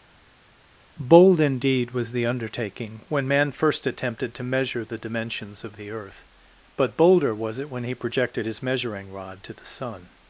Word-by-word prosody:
Bold 170 +5 +9
indeed 130 -4 +1
was 120 -2 -4
the 120 -1 -1
undertaking 110 -2 -5
when 140 -3 -1
man 140 +1 +3
first 155 +3 +1
attempted 120 -1 -4
to 125 - -8
measure 130 -2 -2
the 115 0 -9
dimensions 110 -2 -6
of 105 -2 -12
the 105 0 -12
Earth, 105 -3 -11 0.5
but - - 0
bolder 175 -8 +5
was 110 +3 -5
it 145 +2 -7
when 125 -1 -7
he 125 +1 -4
projected 120 -1 -2
his 110 +2 -4
measuring 120 -7 -3
rod 95 0 -13
to - - -11
the - - -17
Sun. - - -5
120 Hz, 170 wpm, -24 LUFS, 110-130 Hz, 0.5 s, Bold